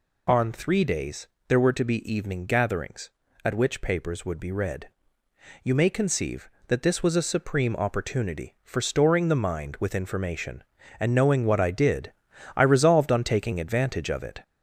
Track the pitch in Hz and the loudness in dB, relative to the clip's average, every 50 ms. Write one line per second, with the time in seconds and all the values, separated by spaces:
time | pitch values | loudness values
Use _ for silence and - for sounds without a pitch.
0 | _ _ _ _ _ - 127 120 117 113 113 - - - 180 196 185 120 85 76 | _ _ _ _ _ 2 2 2 2 -2 -6 -6 -2 0 2 2 2 0 -2 -4
1 | 67 71 73 - - _ _ _ _ _ 127 127 127 131 127 - 127 117 117 110 | -4 -8 -10 -12 -16 _ _ _ _ _ 2 4 4 4 4 2 0 0 0 -2
2 | - - 110 107 101 101 95 90 90 - 120 120 123 110 98 85 69 52 - - | -2 -4 -4 -4 -4 -4 -6 -6 -4 0 0 2 2 0 -2 -4 -6 -8 -12 -18
3 | - - _ _ _ _ _ _ _ - 107 104 123 131 - - - - 95 82 | -18 -18 _ _ _ _ _ _ _ -4 0 0 0 -2 -2 -4 -2 -2 -2 -2
4 | - 85 85 - - 92 85 76 - 90 95 101 101 87 67 65 - - _ _ | -2 -6 -8 -6 -6 -8 -6 -6 -6 -6 -4 -4 -4 -4 -6 -8 -12 -18 _ _
5 | _ _ _ _ _ _ _ _ - - - - _ 127 127 139 165 196 - - | _ _ _ _ _ _ _ _ -20 -20 -20 -8 _ 0 2 4 4 2 2 0
6 | 214 180 - - 90 67 60 - - - _ _ _ - 123 127 - 170 175 - | -2 -2 -2 -2 -4 -4 -6 -10 -12 -18 _ _ _ -2 -2 2 2 0 0 2
7 | - 175 160 175 156 - - 165 _ - - 147 127 120 110 - 101 101 - 101 | 0 0 0 0 -2 0 -4 -4 _ -2 -2 0 0 0 0 -2 -2 -2 -2 -4
8 | - - - 131 113 92 78 73 64 - _ _ _ _ - 127 - - - 147 | -6 -2 -2 -2 -2 -2 -4 -6 -10 -12 _ _ _ _ -4 -4 -4 0 2 4
9 | 147 156 165 175 175 165 156 131 107 92 82 78 73 71 71 - 101 98 - 98 | 4 4 4 2 2 2 0 2 0 0 -2 -2 -6 -8 -4 -4 -4 -2 -2 -4
10 | 92 - - 95 95 87 82 - - - 60 60 - _ _ _ - - - - | -4 -4 -4 -4 -4 -4 -4 -6 -8 -10 -10 -14 -18 _ _ _ -20 -20 -8 -4
11 | 107 117 120 123 135 143 143 131 117 107 107 101 92 87 92 - 143 135 85 67 | 0 2 4 4 4 4 4 2 2 2 2 2 2 0 2 2 2 2 2 0
12 | 73 - _ _ _ _ _ - - - - - 135 135 139 127 143 160 170 156 | -6 -12 _ _ _ _ _ -20 -20 -8 2 2 4 6 6 6 6 6 6 4
13 | 143 - 123 120 120 - 117 104 - - 98 87 82 82 - 120 131 127 - 87 | 4 2 0 0 0 0 -2 -2 -2 -2 -6 -6 -4 -2 -2 -2 -2 -2 -4 -6
14 | 71 - 73 67 64 57 - - _ _ _ _ | -4 -4 -6 -6 -6 -10 -14 -16 _ _ _ _